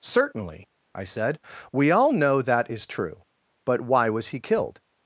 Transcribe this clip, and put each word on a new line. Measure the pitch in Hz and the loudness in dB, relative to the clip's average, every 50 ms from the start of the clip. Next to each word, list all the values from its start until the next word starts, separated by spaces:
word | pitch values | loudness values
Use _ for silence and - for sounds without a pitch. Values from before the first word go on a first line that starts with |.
| - | -8
"Certainly," | - - 240 277 294 - 113 101 82 78 90 - _ _ _ _ _ _ | 0 0 0 0 0 -4 -10 -10 -10 -12 -14 -20 _ _ _ _ _ _
I | 92 98 | -12 -10
said. | - - 110 107 127 156 - _ - - - - - | -8 -6 -4 -2 -2 -4 -6 _ -20 -20 -20 -18 -6
"We | - 135 143 147 | 0 2 4 4
all | 170 214 262 302 | 4 4 4 4
know | 277 180 143 139 135 135 | 4 2 4 4 2 2
that | 123 131 120 120 120 - | 2 2 2 0 0 -2
is | 117 107 - | -6 -10 -10
true. | - - - 98 80 - - _ _ _ _ _ _ _ _ _ | -10 -6 -6 -6 -6 -8 -14 _ _ _ _ _ _ _ _ _
But | 131 123 113 | -2 -2 -2
why | 127 120 131 127 117 113 | 0 2 2 4 4 2
was | 110 113 110 - | 0 -2 -4 -6
he | - 123 | -10 -10
killed?" | - - 220 220 95 58 - - _ _ _ _ _ | -2 0 0 0 0 -4 -8 -16 _ _ _ _ _